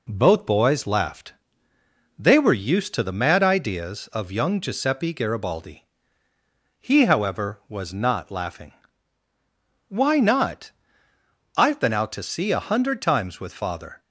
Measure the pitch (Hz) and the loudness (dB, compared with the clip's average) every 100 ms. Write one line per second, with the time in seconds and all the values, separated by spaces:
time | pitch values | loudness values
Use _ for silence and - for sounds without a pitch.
0 | - 98 135 208 - 104 120 147 104 104 | -10 4 4 4 2 2 2 0 0 -2
1 | 78 - - _ _ _ _ _ _ _ | -2 -6 -20 _ _ _ _ _ _ _
2 | _ - 110 294 277 110 101 190 - - | _ 0 4 6 6 2 0 -2 -2 -4
3 | 92 92 127 185 190 190 113 90 85 101 | -4 0 2 2 2 0 -2 -4 -6 -10
4 | - 110 90 98 147 202 - - 135 135 | -8 -8 -6 -2 -2 -2 -6 -4 -4 -2
5 | 165 160 110 110 98 82 80 78 _ _ | -6 -4 -4 -2 -4 -6 -10 -20 _ _
6 | _ _ _ _ _ _ _ _ - 294 | _ _ _ _ _ _ _ _ 2 4
7 | 220 131 101 92 101 104 _ 104 87 98 | 6 4 2 -2 -6 -8 _ -10 -6 -2
8 | 123 104 - 95 87 - 80 _ _ _ | -2 -2 -6 -6 -8 -10 -20 _ _ _
9 | _ _ _ _ _ _ _ _ _ 196 | _ _ _ _ _ _ _ _ _ 0
10 | 269 311 208 - 113 78 - _ _ _ | 2 4 4 2 0 -6 -18 _ _ _
11 | _ _ _ _ _ - 254 294 123 107 | _ _ _ _ _ 2 2 2 0 0
12 | 107 - - - 208 143 - 233 254 269 | -2 -6 -8 -6 -2 -2 0 -2 0 -2
13 | - 135 92 - 90 - 98 82 - - | 0 0 -2 -10 -12 -6 -6 -6 -10 -18
14 | _ | _